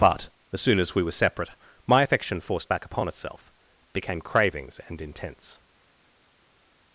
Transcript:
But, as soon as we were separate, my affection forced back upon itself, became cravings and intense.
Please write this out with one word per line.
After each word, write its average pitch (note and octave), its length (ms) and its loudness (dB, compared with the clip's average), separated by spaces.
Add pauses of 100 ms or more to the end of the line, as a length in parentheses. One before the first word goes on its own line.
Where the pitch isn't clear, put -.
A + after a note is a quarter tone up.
But, F2+ 280 4 (220)
as F#2+ 100 -4
soon A2 200 4
as F2 160 0
we F#2+ 80 4
were E2 80 0
separate, - 400 -2 (340)
my B2+ 180 6
affection A2+ 400 0
forced - 280 -4
back F2 180 -2
upon - 240 -4
itself, - 440 -12 (420)
became F2+ 280 -4
cravings E2 680 0
and D#2+ 120 -12
intense. - 600 -12 (1300)